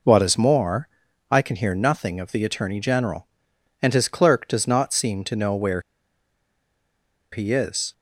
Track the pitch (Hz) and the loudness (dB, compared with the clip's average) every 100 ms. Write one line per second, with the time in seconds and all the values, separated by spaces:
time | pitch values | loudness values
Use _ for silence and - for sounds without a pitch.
0 | - 107 95 - 120 147 90 101 - _ | 8 6 6 2 2 2 0 -4 -8 _
1 | _ _ _ 131 - 98 107 92 123 151 | _ _ _ 0 0 -4 -2 0 0 -2
2 | 101 90 90 107 107 - 98 101 117 127 | -6 -8 -6 -4 -4 -4 -6 -4 -2 -2
3 | 117 82 _ _ _ _ _ _ 131 131 | -2 -6 _ _ _ _ _ _ 2 2
4 | - - 175 131 - 113 123 123 139 - | 0 2 4 4 0 -4 0 0 0 -4
5 | 120 98 92 110 104 101 101 92 - _ | -4 -6 -6 -4 -2 -2 -2 -4 -8 _
6 | _ _ _ _ _ _ _ _ _ _ | _ _ _ _ _ _ _ _ _ _
7 | _ _ _ - 101 131 98 - - _ | _ _ _ -8 -2 -2 -2 -6 -10 _